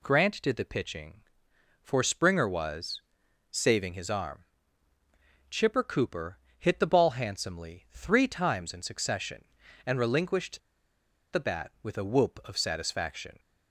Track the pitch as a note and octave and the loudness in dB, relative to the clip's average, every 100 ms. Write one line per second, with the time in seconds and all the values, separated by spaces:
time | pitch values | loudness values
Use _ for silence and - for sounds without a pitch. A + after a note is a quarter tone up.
0 | - C#3+ G3 - C#3+ A#2 G2 G#2 - E2 | 4 4 4 0 -2 -2 -4 -4 -6 -10
1 | D2+ - _ _ _ _ _ _ - C3 | -12 -18 _ _ _ _ _ _ 0 0
2 | - - F3 F#3+ A2 F2 D#2 D2+ - - | 2 4 4 4 2 0 -4 -6 -8 -12
3 | _ _ _ _ _ - C3+ A2 F#2 F2+ | _ _ _ _ _ 0 4 4 2 -8
4 | F2+ G#2 D#2+ C2+ _ _ _ _ _ _ | -4 -4 -4 -10 _ _ _ _ _ _
5 | _ _ _ _ _ - A3 B3+ - - | _ _ _ _ _ 0 2 2 0 0
6 | A#2+ F2 E2 - _ _ F3 F3+ F3 F3+ | 0 -2 -10 -12 _ _ 0 2 4 6
7 | E3+ B2 A2+ F#2+ - E2+ E2 F2 _ - | 6 2 -6 -6 -8 -8 -12 -16 _ -16
8 | - A3+ C4+ - F3 G#2 E2+ F2+ - G2 | 2 2 2 0 0 0 -6 -10 -12 -6
9 | - G#2 - - _ _ - - - C3 | -4 -4 -4 -10 _ _ -20 -12 -4 0
10 | A#2+ C#3 F3+ F#3 - - _ _ _ _ | 2 2 0 -2 -4 -14 _ _ _ _
11 | _ _ _ F3 B2+ E2 D#2+ _ A2 G#2 | _ _ _ -4 -2 -4 -8 _ -8 -6
12 | G2 C3 A2+ - - G#2 - D#2+ D#2+ - | 2 4 4 0 -10 -4 -2 -2 -4 -4
13 | D#2+ - - - _ _ _ | -6 -6 -14 -18 _ _ _